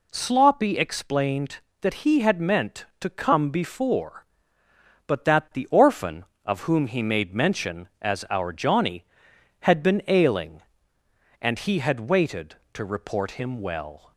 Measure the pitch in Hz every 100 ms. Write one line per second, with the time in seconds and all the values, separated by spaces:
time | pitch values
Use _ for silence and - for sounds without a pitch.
0 | _ - - 247 277 277 214 190 - -
1 | - 139 139 135 139 - _ _ 196 -
2 | 302 302 220 180 170 196 104 - - _
3 | 123 - - 151 147 156 165 - 262 143
4 | 156 - _ _ _ _ _ _ _ _
5 | - 139 - 156 - 135 - 170 285 -
6 | 90 80 - _ - 98 - 165 135 127
7 | 110 107 95 98 165 190 95 85 92 _
8 | 107 98 - 98 90 82 131 214 143 87
9 | _ _ _ _ _ _ - 170 170 202
10 | - 185 156 95 78 - _ _ _ _
11 | _ _ _ _ 117 117 - 190 127 127
12 | 110 190 160 92 78 - _ - 101 101
13 | - 104 98 - 127 123 95 80 76 73
14 | _